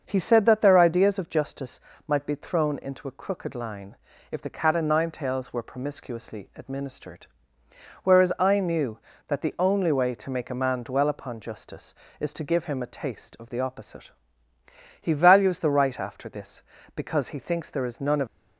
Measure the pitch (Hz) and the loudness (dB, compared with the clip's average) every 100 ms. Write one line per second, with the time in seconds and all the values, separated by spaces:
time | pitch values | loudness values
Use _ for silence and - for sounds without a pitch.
0 | - 196 - 226 214 214 202 185 175 175 | 0 -2 4 6 6 6 8 8 6 6
1 | 196 196 170 156 147 - 127 - - - | 2 2 -2 -2 -2 -6 -10 -10 -16 -20
2 | - 147 147 147 - 170 151 143 - 139 | -2 -2 -2 -6 -2 -2 0 -2 -6 -8
3 | 139 - - 185 147 123 117 101 98 127 | -10 -10 -8 -6 -6 -8 -8 -8 -12 -18
4 | _ - - 151 139 - 160 165 156 156 | _ -20 -10 -8 -8 0 2 2 2 0
5 | 165 - 135 131 127 123 - 127 139 - | 0 -4 -4 -4 -4 -8 -8 -8 -8 -8
6 | - 117 - 107 92 - - 135 139 - | -10 -10 -8 -12 -12 -16 -10 -8 -6 -8
7 | - 87 - _ _ _ _ - - - | -12 -16 -20 _ _ _ _ -20 -20 -6
8 | - 185 180 - 190 202 180 165 131 107 | 4 6 4 2 2 2 0 0 -2 -4
9 | - - _ 147 156 - 185 202 180 139 | -18 -20 _ -4 -2 0 0 2 2 2
10 | 127 120 - 127 120 127 131 127 120 131 | 0 -2 -6 -6 -4 -2 -2 -2 -2 0
11 | 147 143 131 113 117 110 - - - - | 0 -2 -8 -10 -10 -10 -12 -12 -14 -16
12 | - _ - - 143 170 - 135 123 - | -20 _ -6 -6 -2 -2 0 -6 -6 -6
13 | 139 107 - - 117 120 131 117 104 - | -6 -6 -12 -14 -8 -4 -4 -6 -14 -14
14 | - _ _ _ _ _ _ - - - | -20 _ _ _ _ _ _ -20 -20 -8
15 | - 147 175 202 190 180 156 143 139 120 | -4 6 8 8 6 0 2 2 2 0
16 | 101 - 107 104 - - _ - - - | -8 -8 -10 -10 -10 -14 _ -20 -12 -10
17 | - 156 127 139 - 170 - 143 127 - | -2 -2 -2 -8 -4 -4 -2 -4 -4 -2
18 | 139 147 127 _ _ | 0 0 -2 _ _